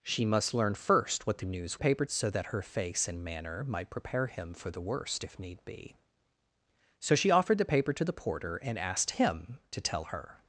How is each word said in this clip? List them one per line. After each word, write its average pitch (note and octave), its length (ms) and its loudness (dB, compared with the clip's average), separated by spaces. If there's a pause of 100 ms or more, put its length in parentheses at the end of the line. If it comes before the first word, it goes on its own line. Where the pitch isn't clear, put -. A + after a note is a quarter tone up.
She - 220 0
must G#2+ 280 4
learn G#2+ 220 2
first - 520 2
what G#2+ 100 0
the - 80 -6
news F2+ 340 -6
paper, C#3 320 2
so - 220 0
that F#2+ 160 -2
her G2 160 -2
face - 460 -2
and F2 160 -6
manner E2 400 -6
might G#2+ 260 -4
prepare - 380 -2
him F2 260 -8
for - 160 -6
the F2 100 -6
worst - 440 -4
if - 140 -12
need F2+ 260 -10
be. - 320 -12 (1040)
So - 140 4
she F#3+ 160 4
offered F#3 280 6
the G3+ 60 2
paper C#3 280 2
to E3+ 120 0
the F3 80 0
porter E2+ 460 -4
and A2+ 220 -4
asked F#2 320 -2
him F2+ 480 0 (120)
to G2+ 100 -6
tell D#2+ 240 -2
her. - 440 -10